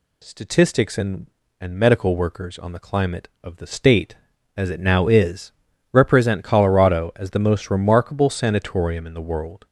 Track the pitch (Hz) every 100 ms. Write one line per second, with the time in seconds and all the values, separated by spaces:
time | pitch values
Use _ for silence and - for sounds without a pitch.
0 | _ _ - - 107 - 175 - 110 -
1 | 98 92 - _ _ _ 90 90 117 117
2 | 95 87 85 - 90 87 87 87 - 98
3 | 95 87 - _ 92 87 90 - 135 110
4 | 80 - _ _ _ - 92 - 95 92
5 | 90 113 87 92 - _ _ _ _ 127
6 | 131 131 117 98 - 110 98 95 95 82
7 | 82 - 98 104 107 104 - 98 98 113
8 | - 143 143 - 117 104 - 95 85 85
9 | 82 82 82 80 78 98 _